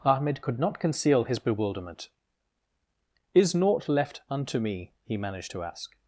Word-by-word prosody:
Ahmed 135 +1 +2
could 120 - -4
not - - 0
conceal 150 -7 +3
his 120 -3 -2
bewilderment. 100 -6 -3 1.2
"Is 185 -1 +7
naught 185 +3 +3
left 145 -1 0
unto 135 -2 -2
me?" 100 -6 -5
he 110 - -4
managed 95 -2 -7
to 90 - -7
ask. 85 - -10
125 Hz, 150 wpm, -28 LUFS, 100-145 Hz, 1.2 s, Is